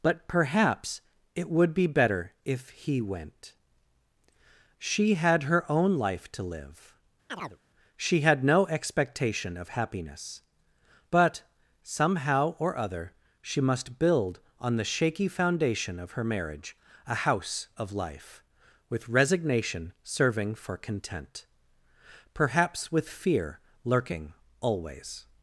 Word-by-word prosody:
But 165 Hz, +2 st, +1 dB
perhaps 175 Hz, +6 st, +2 dB, 0.3 s
it 175 Hz, +1 st, -4 dB
would 170 Hz, 0 st, +4 dB
be 180 Hz, +1 st, +3 dB
better 110 Hz, -, +2 dB
if 130 Hz, -1 st, -4 dB
he 140 Hz, -5 st, -3 dB
went. 90 Hz, -8 st, -9 dB, 1.2 s
She 210 Hz, 0 st, +3 dB
had 170 Hz, -3 st, +4 dB
her 170 Hz, +4 st, +2 dB
own 180 Hz, +6 st, +4 dB
life 95 Hz, -3 st, -3 dB
to -, -, -7 dB
live. 80 Hz, -3 st, -12 dB, 1.0 s
She 175 Hz, -4 st, +2 dB
had 150 Hz, -4 st, +6 dB
no 180 Hz, +7 st, +6 dB
expectation 125 Hz, -, -2 dB
of 90 Hz, -1 st, -11 dB
happiness, 95 Hz, -, -7 dB, 0.7 s
but, 175 Hz, -2 st, +5 dB, 0.4 s
somehow 150 Hz, -1 st, +2 dB
or 170 Hz, +4 st, -1 dB
other, 95 Hz, -5 st, -6 dB, 0.3 s
she 145 Hz, -, -2 dB
must 130 Hz, -1 st, 0 dB
build 160 Hz, -, +2 dB, 0.2 s
on 120 Hz, -1 st, -1 dB
the 110 Hz, -, -1 dB
shaky 160 Hz, -, +1 dB
foundation 170 Hz, -, 0 dB
of 90 Hz, 0 st, -12 dB
her 120 Hz, -, -4 dB
marriage 80 Hz, -10 st, -5 dB, 0.3 s
a -, -, -2 dB
house -, -, 0 dB
of 110 Hz, -3 st, -7 dB
life, 85 Hz, -8 st, -8 dB, 0.5 s
with 115 Hz, 0 st, -6 dB
resignation 125 Hz, -, +2 dB
serving 110 Hz, -6 st, +1 dB
for 95 Hz, -4 st, -9 dB
content, 100 Hz, +1 st, -9 dB, 0.9 s
perhaps 170 Hz, +2 st, +2 dB
with 155 Hz, -1 st, +1 dB
fear -, -, -1 dB, 0.2 s
lurking 115 Hz, -11 st, -1 dB, 0.3 s
always. -, -, -5 dB
130 Hz, 120 wpm, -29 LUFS, 100-165 Hz, 1.2 s, had